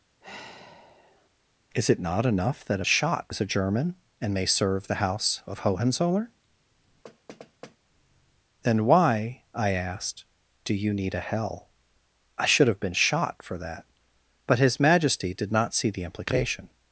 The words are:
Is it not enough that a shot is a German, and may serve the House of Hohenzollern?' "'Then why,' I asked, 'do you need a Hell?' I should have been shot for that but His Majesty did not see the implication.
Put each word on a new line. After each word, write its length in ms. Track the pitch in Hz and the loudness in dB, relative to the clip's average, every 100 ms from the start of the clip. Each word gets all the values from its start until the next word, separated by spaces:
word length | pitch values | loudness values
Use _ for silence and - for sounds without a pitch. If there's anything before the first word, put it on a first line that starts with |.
| _ _ - - - - - - - - _ _ _ _ _ _ _ | _ _ -20 -18 -18 -20 -20 -20 -20 -20 _ _ _ _ _ _ _
Is 140 | 123 113 | -2 2
it 120 | 110 | 2
not 260 | 87 92 123 | 2 0 2
enough 380 | 98 101 151 | 2 0 -4
that 160 | - 98 | -4 -2
a 60 | |
shot 500 | 92 - 151 170 - | 0 0 0 -2 -6
is 120 | - | -6
a 60 | 101 | -2
German, 500 | 101 95 107 170 180 _ _ | 0 2 2 0 -6 _ _
and 120 | 107 | -2
may 140 | 98 95 | -2 0
serve 420 | - 98 95 - | 0 0 0 -2
the 80 | 101 | -2
House 460 | 98 98 - - - | -2 0 -4 -4 -8
of 140 | 98 | -2
Hohenzollern?' 720 | 107 92 120 127 175 190 233 _ _ _ _ _ _ _ - _ - - - _ - _ _ _ _ _ _ _ _ _ | 0 2 0 0 0 0 -4 _ _ _ _ _ _ _ -20 _ -20 -20 -20 _ -20 _ _ _ _ _ _ _ _ _
"'Then 220 | 123 110 | 2 2
why,' 580 | 107 170 160 110 113 127 _ | 6 6 6 2 -2 -10 _
I 180 | - 104 | -2 0
asked, 540 | 92 90 92 - - _ _ _ _ | 0 -2 -8 -10 -12 _ _ _ _
'do 80 | - | -4
you 200 | 101 104 | -2 0
need 220 | 101 95 | 0 -2
a 60 | 90 | -4
Hell?' 480 | - 110 110 87 - _ _ _ _ _ _ - | -4 -4 -4 -8 -14 _ _ _ _ _ _ -4
I 80 | |
should 220 | 123 - 127 | 0 4 4
have 120 | 98 | 4
been 140 | 95 | -4
shot 500 | 90 - 151 165 - | 0 0 0 -2 -6
for 140 | - 87 | -12 -8
that 280 | 82 82 - _ _ _ _ _ - | -8 -10 -16 _ _ _ _ _ -2
but 120 | 117 | 2
His 200 | 135 - | 2 4
Majesty 540 | 143 175 151 - 90 | 4 4 2 -2 -4
did 180 | 90 101 | -6 -2
not 220 | 110 117 | 0 0
see 160 | - 117 | -2 -2
the 140 | 101 | -2
implication. 680 | 87 - - 127 127 - - _ _ | -8 -8 -2 -2 -2 -6 -10 _ _